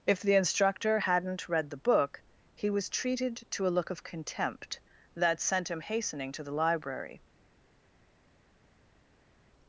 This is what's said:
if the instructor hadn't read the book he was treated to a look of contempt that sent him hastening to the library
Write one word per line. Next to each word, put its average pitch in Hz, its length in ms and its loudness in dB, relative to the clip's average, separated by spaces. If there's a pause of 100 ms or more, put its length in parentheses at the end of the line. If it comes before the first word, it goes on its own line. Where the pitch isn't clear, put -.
if 196 160 2
the 196 100 4
instructor 196 640 4
hadn't 185 520 0
read 156 220 0
the 139 140 -12
book 175 380 4 (320)
he 208 140 -2
was 202 180 0
treated 254 640 -4
to 190 160 0
a 175 80 2
look 175 140 2
of 175 120 -6
contempt - 760 -6 (340)
that 170 280 0
sent 180 280 0
him 165 120 -4
hastening 156 500 -4
to 147 120 -10
the 143 120 -6
library 147 640 -2 (2500)